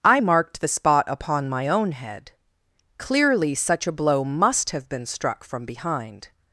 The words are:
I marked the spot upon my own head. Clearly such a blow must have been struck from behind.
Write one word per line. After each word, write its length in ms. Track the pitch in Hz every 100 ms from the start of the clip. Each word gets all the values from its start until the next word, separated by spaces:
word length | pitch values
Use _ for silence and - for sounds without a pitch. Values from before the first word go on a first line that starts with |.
I 160 | 190 269
marked 440 | 202 165 165 -
the 80 | 156
spot 360 | - 156 147 -
upon 400 | 139 - 147 135
my 180 | 127 139
own 240 | 196 208
head. 400 | 135 120 101 - _ _ _ _ _ _ -
Clearly 540 | - 277 294 240 151
such 320 | 139 - 170
a 80 | -
blow 300 | 151 151 139
must 480 | 135 147 208 262 -
have 180 | 151 131
been 160 | 131
struck 380 | 120 - 135 -
from 220 | - 123
behind. 640 | 120 120 170 147 110 101 - _ _